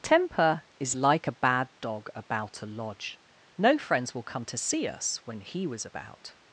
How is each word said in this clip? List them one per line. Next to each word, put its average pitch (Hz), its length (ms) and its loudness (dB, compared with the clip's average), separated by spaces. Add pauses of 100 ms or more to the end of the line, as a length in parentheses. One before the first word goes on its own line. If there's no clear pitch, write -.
Temper 175 600 4 (160)
is 127 160 -2
like 139 340 4
a 143 40 0
bad 127 380 2 (120)
dog 107 340 -6
about 110 480 -6
a 107 40 -8
lodge 107 520 -10 (400)
no 247 180 6
friends 127 380 -2
will 120 80 -6
come 120 220 -6
to - 120 -8
see 302 300 -2
us - 380 -6
when 110 160 -8
he 175 260 -6
was 120 180 -6
about. - 480 -14 (200)